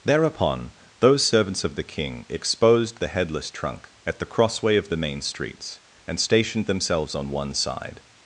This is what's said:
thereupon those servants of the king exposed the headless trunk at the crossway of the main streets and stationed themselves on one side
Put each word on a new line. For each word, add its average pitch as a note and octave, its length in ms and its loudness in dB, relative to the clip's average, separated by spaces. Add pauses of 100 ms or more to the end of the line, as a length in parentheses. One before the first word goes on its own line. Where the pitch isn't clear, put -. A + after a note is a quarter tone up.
thereupon F2+ 680 2 (280)
those C3+ 240 6
servants G2+ 400 2
of D2+ 120 -4
the - 80 -4
king B1+ 460 -8
exposed A2+ 720 2
the E2 80 -2
headless D#2 420 -4
trunk - 400 -8 (160)
at - 140 -4
the - 60 -2
crossway A2 500 2
of G2+ 140 0
the E2 80 -2
main D2 240 -4
streets - 580 -10 (280)
and E2+ 120 -6
stationed A2 460 2
themselves F2 500 -2
on C#2 140 -4
one C#2 240 -4
side - 480 -6 (240)